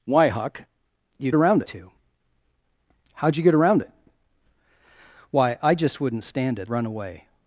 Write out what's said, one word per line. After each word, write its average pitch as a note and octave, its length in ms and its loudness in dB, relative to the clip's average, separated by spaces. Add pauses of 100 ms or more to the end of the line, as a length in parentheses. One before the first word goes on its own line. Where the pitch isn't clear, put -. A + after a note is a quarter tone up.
"Why, D3 240 2
Huck, G2 340 -8 (560)
you'd C3+ 160 -2
around E3 340 4
to. F2+ 240 -18 (1200)
How'd D3 220 0
you E3 60 -4
get E3+ 100 6
around D#3+ 300 4
it?" - 80 -12 (1400)
"Why, B2 300 2
I D#3 140 2
just D#3+ 260 -2
wouldn't A2+ 240 -4
stand B2+ 340 -4
it. F#2+ 120 -12
Run A#2 160 -4
away." G2+ 420 -10 (200)